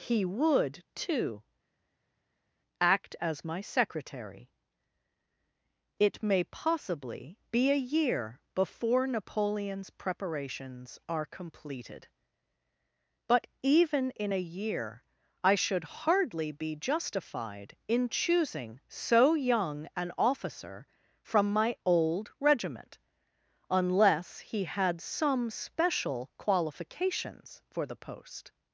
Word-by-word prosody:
"He 225 -5 +1
would, 190 - +2
too, 180 - -2 1.4
act - - +4
as 165 -2 -3
my 165 +3 -4
secretary. 205 - -3 1.5
It 210 +1 +3
may 195 -4 +3
possibly 175 - -4
be 250 +4 +4
a 280 -2 +2
year 245 - 0
before 235 +7 +1
Napoleon's 205 -4 -2
preparations 135 -9 -6
are 155 -2 -2
completed; 150 - -11 1.2
but 245 0 +4
even 285 -2 +4
in 205 -1 -3
a 185 -3 -1
year 165 - -5 0.4
I 190 +2 +7
should 180 - -2
hardly 220 - +2
be 155 +2 -5
justified 150 - -4
in 245 +2 +3
choosing 220 - 0
so 245 +7 +5
young 220 - 0
an 175 0 -3
officer 265 +3 -1 0.3
from 205 -2 +2
my 220 +3 +2
old 175 +3 +2
regiment, 295 -4 +1 0.7
unless 185 -1 +4
he 205 -4 -4
had 180 -2 0
some 255 - 0
special 220 - -1
qualifications 185 - -2
for - - -3
the - - -12
post. - - -12
195 Hz, 100 wpm, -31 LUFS, 160-250 Hz, 1.5 s, I